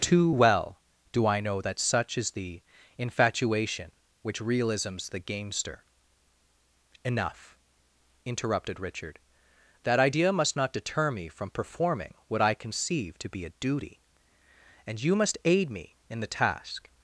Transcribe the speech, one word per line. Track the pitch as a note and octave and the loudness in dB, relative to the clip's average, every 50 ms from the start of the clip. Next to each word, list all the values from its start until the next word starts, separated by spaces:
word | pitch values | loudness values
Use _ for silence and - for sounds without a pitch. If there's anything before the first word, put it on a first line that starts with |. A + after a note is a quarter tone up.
too | - - F3 F3 E3+ E3 | 4 6 6 6 6 6
well | D#3 A#2+ A#2+ A2+ G#2 F2+ E2 E2+ - _ _ _ _ _ _ _ | 6 6 6 6 6 4 0 -4 -12 _ _ _ _ _ _ _
do | - - A2+ | 0 2 2
I | G#2+ G#2 G#2 | 4 2 2
know | G#2 G#2 G2+ G2 | 0 -2 -4 -2
that | - G2 F#2+ - | -4 -4 -4 -2
such | - - - A#2+ A#2 - - | -2 0 2 0 0 0 -4
is | B2 G#2+ - | -4 -4 -4
the | - G#2 F#2+ F2+ E2+ E2+ _ _ - - - - _ - | -6 -6 -8 -8 -10 -14 _ _ -20 -20 -20 -20 _ -6
infatuation | B2 A#2+ - - B2 A#2 - - C3 A2+ A2 G#2+ A2 G#2+ - - F2+ D#2+ _ _ _ _ _ _ | -6 -4 4 4 4 4 4 2 0 2 2 2 0 -2 -4 -8 -10 -14 _ _ _ _ _ _
which | - A2 G2+ - | -8 -8 -6 -4
realisms | A2 A2+ B2 B2 A#2+ A2+ A2 G2+ - G#2 F#2 F2+ - - | -2 0 0 2 2 0 0 -2 -4 -6 -6 -8 -10 -8
the | - F#2+ | -10 -10
gamester," | - - G#2 G#2 G#2 G2+ G2 - - E2 D#2 - _ _ _ _ _ _ _ _ _ _ _ _ _ _ _ _ _ _ _ _ _ _ _ - _ | -6 -6 -6 -6 -6 -6 -4 -4 -4 -6 -8 -12 _ _ _ _ _ _ _ _ _ _ _ _ _ _ _ _ _ _ _ _ _ _ _ -8 _
"Enough!" | B2+ B2 A2 F#2+ D#2+ - - - - - _ _ _ _ _ _ _ _ _ _ _ _ _ _ | -2 -2 0 -2 -4 -6 -10 -20 -20 -20 _ _ _ _ _ _ _ _ _ _ _ _ _ _
interrupted | B2 A#2+ - - A2+ G#2+ F#2 - - F#2 F2 | -8 -8 -4 -2 -2 -2 -2 -2 -6 -8 -8
Richard. | F#2 F2 - - - D#2+ - - _ _ _ _ _ _ _ _ _ _ _ _ | -8 -10 -10 -10 -14 -14 -16 -18 _ _ _ _ _ _ _ _ _ _ _ _
"That | _ B2 A#2+ B2 | _ 2 4 4
idea | C3 C#3+ C3 D#3 E3+ F#3 | 4 4 4 2 2 2
must | G3+ F3+ D3+ - - | 2 2 0 0 0
not | D3 C3+ C3 | -2 -2 -2
deter | - G#2+ - - - D#3 D#3 D3 | -2 -6 -6 -4 -2 0 0 0
me | B2+ G2 E2+ D#2+ | -2 -4 -8 -10
from | - - G#2 F#2 | -8 -10 -10 -6
performing | _ - - - - - E3 F3 D#3+ G#2 D#2+ - - _ _ _ | _ -6 -6 -6 -2 -2 0 0 0 -2 -6 -10 -14 _ _ _
what | A2 G#2+ | 2 4
I | A2 G#2+ A2 | 4 4 2
conceive | - - A2+ - - - - F3+ D#3 G#2 E2 - _ | 0 -6 -8 -6 -4 -2 -2 -2 -2 -2 -6 -8 _
to | - G2+ | -10 -8
be | - G2 E2+ | -8 -8 -8
a | D#2+ - _ | -10 -10 _
duty. | - C3 C#3+ C#3+ G2+ - - _ _ _ _ _ _ _ _ _ _ _ _ - - - - - _ | -2 -2 -2 -2 -4 -8 -14 _ _ _ _ _ _ _ _ _ _ _ _ -20 -20 -20 -20 -16 _
And | - A2+ A2 | -10 -8 -2
you | A#2+ D#3+ F#3+ | 0 2 4
must | G#3+ G#3+ - - - _ | 4 2 0 0 0 _
aid | E3 F3+ G3 F#3+ C#3+ | 4 4 4 2 0
me | G#2+ F2 D2+ - _ _ _ _ | -4 -10 -10 -14 _ _ _ _
in | A2+ A2+ | -6 -6
the | A2 - - | -6 -6 0
task." | - C3 G#2 E2 - - - - - - - _ _ | 2 2 2 2 -2 -10 -14 -14 -14 -16 -20 _ _